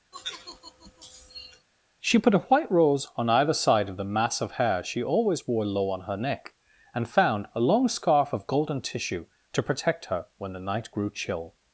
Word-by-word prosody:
She 235 - +5
put 230 +1 +5
a 190 - +6
white 265 - +3
rose 145 -6 +4
on 120 -1 -2
either 145 +7 +5
side 105 -8 +3
of 95 -2 -10
the 100 - -5
mass 110 +4 0
of - - -4
hair - - 0
she 120 - -4
always 200 - 0
wore 110 -4 0
low 100 -1 -1
on 95 -1 -5
her 100 +1 -6
neck - - -5 0.4
and - - -2
found 105 -2 +2
a 115 - -5
long 220 - +4
scarf 170 - +2
of - - -5
golden 145 0 -1
tissue - - -5 0.3
to - - 0
protect - - -2
her - - -4
when 100 -1 -8
the 95 - -10
night 100 +4 -5
grew 105 -1 -4
chill. 80 -4 -6
115 Hz, 185 wpm, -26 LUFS, 100-160 Hz, 0.4 s, a